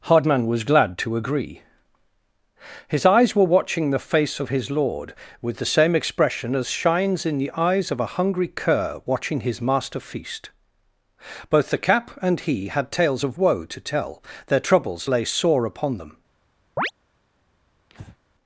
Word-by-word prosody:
Hardman 150 -7 +4
was 115 -1 -1
glad 145 - +4
to 115 -1 -2
agree. 125 +4 -4 1.3
His 150 +4 -2
eyes 220 +5 +6
were 200 -2 +6
watching 165 -4 +2
the 135 - +1
face 150 -4 0
of 140 -3 -5
his 135 0 -2
lord, 140 - -2 0.3
with 120 0 -5
the - - -5
same 160 +2 +4
expression 135 -4 0
as 130 -2 -2
shines 180 +1 +1
in 155 -3 -1
the 135 +1 -3
eyes 180 +3 0
of - - -3
a - - -4
hungry 180 -1 0
cur - - -1
watching - - -2
his 120 -1 -4
master 135 +1 -1
feast. - - -11 1.0
Both 150 -3 +3
the - - 0
Cap 235 +6 +2
and 180 -2 +1
he 95 0 -3
had 140 +3 -3
tales 145 -6 +1
of 140 +6 -4
woe 180 - +2
to - - -11
tell: - - -5 0.3
their - - +3
troubles 85 +10 +1
lay 125 -3 +1
sore 140 -3 +2
upon 130 +1 -4
them. 80 -3 -17
145 Hz, 155 wpm, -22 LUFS, 125-175 Hz, 1.3 s, eyes